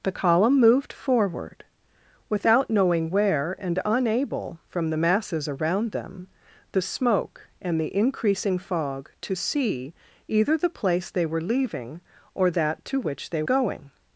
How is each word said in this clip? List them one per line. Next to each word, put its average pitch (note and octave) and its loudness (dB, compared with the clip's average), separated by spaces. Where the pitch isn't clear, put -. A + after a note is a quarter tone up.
The F#3+ 0
column G3 4
moved B3 6
forward F#3+ -2
without A3+ 2
knowing F3 2
where F3 0
and E3+ -2
unable, A3 -2
from E3 -2
the D#3 -2
masses E3 0
around E3 -2
them, D3+ -8
the F#3 0
smoke - -2
and E3+ -2
the D#3 -4
increasing G3+ 0
fog, C#3+ -4
to - -4
see E3+ -4
either G#3+ 2
the E4+ 0
place F3+ 0
they F3 0
were D#3+ -2
leaving E3+ -2
or F#3 2
that D#3 0
to C4+ -2
which D3 -6
they D#3 -2
going. E3 -2